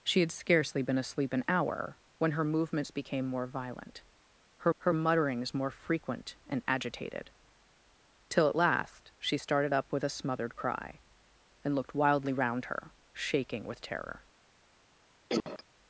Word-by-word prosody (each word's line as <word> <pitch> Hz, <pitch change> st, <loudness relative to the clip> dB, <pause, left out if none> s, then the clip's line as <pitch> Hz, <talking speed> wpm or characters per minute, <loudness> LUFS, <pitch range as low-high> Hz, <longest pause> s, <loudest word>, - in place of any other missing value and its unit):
She 190 Hz, -, +5 dB
had 165 Hz, -1 st, +2 dB
scarcely 155 Hz, -5 st, +3 dB
been 130 Hz, 0 st, +1 dB
asleep 130 Hz, +1 st, -1 dB
an 130 Hz, -1 st, +2 dB
hour 180 Hz, -1 st, +1 dB, 0.2 s
when 160 Hz, 0 st, +3 dB
her 160 Hz, +1 st, +1 dB
movements 155 Hz, -1 st, 0 dB
became 135 Hz, -1 st, -3 dB
more 130 Hz, -1 st, -2 dB
violent, 125 Hz, -1 st, -9 dB, 0.5 s
her 170 Hz, -1 st, +3 dB
her 175 Hz, -1 st, +3 dB
mutterings 160 Hz, -6 st, +2 dB
more 135 Hz, 0 st, 0 dB
frequent 150 Hz, -6 st, -4 dB
and 130 Hz, -4 st, -2 dB
agitated, 130 Hz, -2 st, -2 dB, 1.0 s
till -, -, +6 dB
at -, -, -1 dB
last -, -, +2 dB
she 145 Hz, -, +1 dB
started 145 Hz, 0 st, +2 dB
up 135 Hz, +1 st, +1 dB
with 140 Hz, -, 0 dB
a 145 Hz, -, +2 dB
smothered 130 Hz, -4 st, -3 dB
cry, -, -, -4 dB, 0.6 s
and 145 Hz, 0 st, 0 dB
looked 135 Hz, +1 st, -2 dB
wildly 145 Hz, -2 st, +4 dB
round 125 Hz, -2 st, 0 dB
her, -, -, -6 dB, 0.2 s
shaking -, -, -1 dB
with -, -, -9 dB
terror. -, -, -7 dB
140 Hz, 145 wpm, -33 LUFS, 130-155 Hz, 1.0 s, till